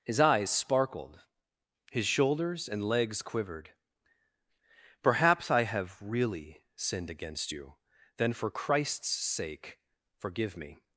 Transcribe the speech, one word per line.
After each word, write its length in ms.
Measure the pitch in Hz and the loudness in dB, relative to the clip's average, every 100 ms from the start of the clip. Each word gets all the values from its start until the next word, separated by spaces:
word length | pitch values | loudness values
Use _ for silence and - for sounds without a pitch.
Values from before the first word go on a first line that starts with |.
His 160 | - 113 | -2 4
eyes 300 | 151 117 101 | 6 6 2
sparkled. 720 | - - 131 135 85 69 76 _ _ _ _ _ _ _ | -2 2 2 2 -4 -12 -16 _ _ _ _ _ _ _
His 140 | 123 101 | -2 0
shoulders 640 | - 139 151 170 170 - | 4 4 4 -2 -4 -6
and 180 | 104 104 | -2 0
legs 340 | 117 117 107 | 2 0 -4
quivered. 520 | - 113 95 80 78 _ _ _ _ _ _ _ _ _ _ - - _ | -4 -4 -4 -8 -12 _ _ _ _ _ _ _ _ _ _ -20 -20 _
"Perhaps 480 | 139 113 165 175 - | 4 6 4 4 4
I 140 | 127 | 2
have 380 | 113 110 90 - | 4 -2 -4 -10
really 640 | 104 117 120 87 76 78 _ - | -4 0 0 -2 -10 -20 _ -8
sinned 340 | - 98 82 | -6 -4 -6
against 420 | 78 82 78 - | -8 -8 -8 -8
you, 280 | 73 67 - _ _ _ - | -8 -12 -20 _ _ _ -2
then 160 | 117 | -2
for 180 | 117 107 | 0 -4
Christ's 580 | - - 147 143 - - | -4 0 0 0 -6 -6
sake 720 | - - - 82 76 - - _ _ _ _ | -4 -4 -4 -6 -8 -14 -20 _ _ _ _
forgive 380 | 101 90 110 85 | -8 -4 -4 -4
me." 220 | 73 73 _ | -14 -16 _